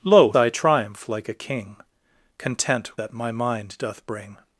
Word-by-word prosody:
Lo, 200 +1 +8
I 120 -1 +6
triumph 120 -12 +1
like 110 -1 -5
a - - -7
king, 110 -7 -8 0.6
Content - - -1
that 110 - -8
my 115 0 -5
mind 115 -4 -4
doth 105 - -7
bring. 105 -2 -11
115 Hz, 155 wpm, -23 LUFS, 105-120 Hz, 0.6 s, Lo